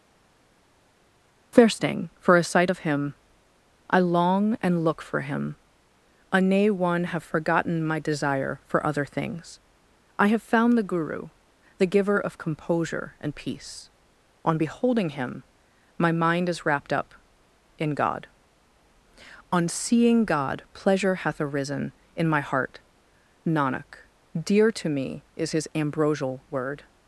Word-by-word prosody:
Thirsting 210 -5 +5
for 180 - +7
a 175 - +6
sight 180 +2 +3
of 185 - 0
Him, 145 -2 -2 0.8
I 185 - +6
long 180 +5 +3
and 175 -3 +1
look 160 -2 0
for - - -4
Him; 70 +1 -6 0.7
a 190 - +5
nay 195 +3 +4
one 175 -3 +1
have 165 -3 -4
forgotten 165 -1 0
my 160 0 -1
desire 145 -3 -2
for - - 0
other 145 -1 0
things. 140 +5 -8 0.6
I 200 - +6
have 225 0 +2
found 235 +1 +4
the - - +4
Guru, 175 -7 -5 0.5
the 190 - +4
giver 200 +2 +3
of - - -4
composure 165 +1 -4
and 150 -2 -7
peace; - - -11 0.6
On 165 -1 +3
beholding 195 - 0
him, 130 -4 -7 0.6
my 170 -1 +3
mind 170 +2 +2
is 170 -1 -4
wrapped 145 -3 0
up - - -3 0.6
in 150 -2 -2
God. - - -2 1.2
On 175 -2 +2
seeing 235 +5 +4
God 150 -8 -1
pleasure 195 -1 +2
hath 155 -3 -4
arisen 140 -2 -3 0.2
in 165 -1 0
my 150 -1 +3
heart; 140 - -3 0.7
Nanak, 145 -6 -2 0.3
dear 210 +7 +5
to 180 -6 -5
me 140 0 -5
is 160 -2 -4
His 155 -1 -2
ambrosial 150 -3 -1
word. 135 +1 -6
165 Hz, 135 wpm, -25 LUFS, 150-190 Hz, 1.2 s, for